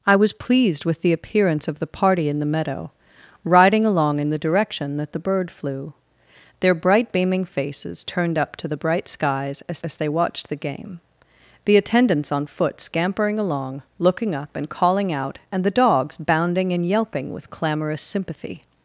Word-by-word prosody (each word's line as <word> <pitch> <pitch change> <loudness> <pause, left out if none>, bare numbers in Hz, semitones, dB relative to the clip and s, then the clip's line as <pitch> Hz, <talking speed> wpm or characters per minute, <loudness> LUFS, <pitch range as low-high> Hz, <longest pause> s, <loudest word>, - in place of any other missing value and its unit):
I 200 - +8
was 210 +1 +4
pleased 235 - +2
with 165 -1 -2
the 175 -1 +3
appearance 165 -3 +1
of 155 -2 -4
the 160 - -5
party 190 -5 +2
in 145 0 -1
the 150 - -2
meadow, 150 - -3 0.6
riding 190 +5 +7
along 155 -8 +2
in 145 +1 -1
the 155 - -2
direction 160 -4 -1
that 150 0 -6
the 165 - -4
bird 185 0 -2
flew; 140 0 -8 0.7
their 185 0 +5
bright 195 +7 +3
beaming 185 0 +1
faces 140 -4 -5
turned 175 -2 -2
up 150 -2 -1
to - - -7
the 150 -1 -5
bright 165 +5 -1
skies 140 -1 -3
as 175 - -6
as 165 - -7
they 155 - -3
watched 165 +3 -2
the 150 - -5
game; 170 +6 -9 0.7
the 205 0 +6
attendants 200 - +3
on 145 0 -1
foot 155 0 -3
scampering 200 +5 -1
along, 140 -8 -4 0.2
looking 185 +3 +1
up, 140 +1 -8
and 145 - -6
calling 185 +1 +1
out, 135 -2 -5
and 185 -1 -2
the 200 -1 0
dogs 230 - +4
bounding 175 +3 +1
and 175 0 -1
yelping 205 -9 -1
with - - -13
clamorous 155 -1 -3
sympathy. 185 -6 -5
165 Hz, 180 wpm, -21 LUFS, 150-190 Hz, 0.7 s, I